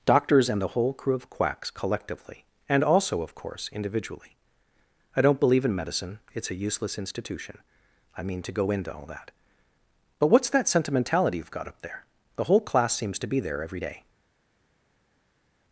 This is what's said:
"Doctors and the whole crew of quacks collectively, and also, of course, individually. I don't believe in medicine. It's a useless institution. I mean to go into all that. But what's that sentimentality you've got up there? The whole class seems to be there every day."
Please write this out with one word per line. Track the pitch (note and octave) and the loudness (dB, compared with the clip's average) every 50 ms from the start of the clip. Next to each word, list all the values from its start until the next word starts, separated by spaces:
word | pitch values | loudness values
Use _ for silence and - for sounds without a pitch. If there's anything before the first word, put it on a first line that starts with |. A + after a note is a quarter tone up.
| _ | _
"Doctors | - B2 C#3+ - - D#3 C#3 B2 - | 6 4 4 6 6 4 6 6 4
and | G#2+ G2+ | 0 0
the | F#2+ F#2 | -2 -2
whole | - B2+ A#2 C3 C3+ | 0 0 0 0 -2
crew | - - C#3 C3 | -2 -2 -2 -2
of | B2+ - _ | -2 -4 _
quacks | - - F2 D2 C#2 _ - - | -2 -2 -2 -2 -2 _ -12 -14
collectively, | _ - - F#2+ G#2 G#2 - - F2 - - - - - _ _ _ _ _ | _ -6 -2 -2 -2 -2 -4 -10 -12 -12 -12 -20 -20 -20 _ _ _ _ _
and | - C#3 C#3 C#3 | 0 2 2 4
also, | D3 D#3+ G3 - - - E2+ | 4 4 2 2 0 -4 -4
of | E2 - - | -4 -6 -10
course, | - - E2+ E2 - - - | -12 -12 -12 -10 -10 -14 -10
individually. | - G#2+ G2+ G2+ G2+ A2+ F#2+ - D#2 - - - _ _ _ _ _ _ _ _ _ _ _ _ _ _ _ _ _ | -8 -6 -6 -2 -2 -4 -4 -4 -12 -14 -14 -20 _ _ _ _ _ _ _ _ _ _ _ _ _ _ _ _ _
I | C3 | 4
don't | C3 C#3+ C#3+ C#3 | 4 4 4 4
believe | D3 B2+ B2+ C3 C3 | 4 4 4 4 4
in | B2 G2 | 2 0
medicine. | F2 D#2 D2+ - - G2+ F2 G2+ - _ _ - | 0 -4 -4 -6 -6 -6 -8 -12 -14 _ _ -12
It's | A#2 - - | -10 -8 -8
a | F#2+ | -6
useless | F#2 G2+ G#2 - - A2+ G2 - | -4 -4 -4 -4 -4 -6 -6 -6
institution. | - G2 - - - - - F#2+ D2+ - - - - _ _ _ _ _ _ _ _ _ _ _ | -8 -8 -8 -8 -10 -8 -8 -10 -10 -10 -14 -16 -20 _ _ _ _ _ _ _ _ _ _ _
I | - F2 | -8 -6
mean | F#2+ F#2 F#2 F2+ | -6 -6 -6 -6
to | - | -6
go | F#2 G#2 G2 G2 | -2 -2 0 0
into | G#2 G2 F2 - - | 0 -2 -2 -6 -10
all | D2+ D2 | -10 -12
that. | D#2+ D#2+ - - - _ _ _ _ _ _ _ _ _ _ _ _ _ _ _ _ _ _ | -14 -14 -16 -16 -20 _ _ _ _ _ _ _ _ _ _ _ _ _ _ _ _ _ _
But | D3+ | 4
what's | D#3 G3+ C4 B3+ - | 6 6 6 4 4
that | - F3+ E3 - | 0 0 0 2
sentimentality | - F3 D3+ - C#3 C3 A#2+ - - F3+ F#3 A#2+ F2 | 2 2 2 2 0 0 2 2 2 2 2 2 0
you've | E2+ D#2 - | -2 -8 -8
got | - F2 D2+ | -10 -10 -10
up | - - _ | -10 -12 _
there? | - E2 - - _ _ _ _ _ _ _ | -14 -14 -14 -14 _ _ _ _ _ _ _
The | - A2 | -6 2
whole | C#3+ F3+ A3+ | 4 4 2
class | A3 - - B2+ A#2+ A#2 - | 4 4 2 2 2 2 -2
seems | - A#2 G2+ F#2 - | -2 -2 -4 -4 -4
to | - | -4
be | G#2 B2+ C3+ | -2 -2 -2
there | G2 D#2+ C#2+ C#2+ | 0 -2 -4 -4
every | D#2 E2+ F#2+ | -6 -6 -6
day." | F2+ F2 D2 D2+ - _ _ _ _ _ _ _ _ _ _ _ _ _ _ _ _ _ _ _ _ _ _ _ _ _ _ _ _ _ _ _ _ _ _ | -6 -6 -8 -8 -12 _ _ _ _ _ _ _ _ _ _ _ _ _ _ _ _ _ _ _ _ _ _ _ _ _ _ _ _ _ _ _ _ _ _